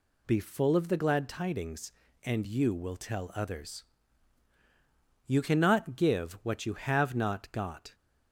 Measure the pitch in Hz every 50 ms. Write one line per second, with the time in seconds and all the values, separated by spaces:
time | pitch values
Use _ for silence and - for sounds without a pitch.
0 | _ _ _ _ _ - 117 107 - - - - 135 139 156 175 170 170 185 156
1 | 156 156 147 143 139 131 - - 180 185 160 104 85 82 80 - - - _ _
2 | _ _ _ _ - 127 120 110 101 101 107 127 143 120 95 85 87 90 92 -
3 | - - 117 98 92 90 - 104 104 95 92 76 73 - - - - _ _ _
4 | _ _ _ _ _ _ _ _ _ _ _ _ _ _ _ _ _ _ _ _
5 | _ _ _ _ _ - 131 139 139 - 156 156 165 180 220 208 - - 131 -
6 | 170 160 117 90 85 82 92 - _ 117 110 - - 113 101 - - 139 135 139
7 | 147 131 127 120 110 104 101 98 - - - 113 101 90 80 - _ - - _
8 | _ _ _ _ _ _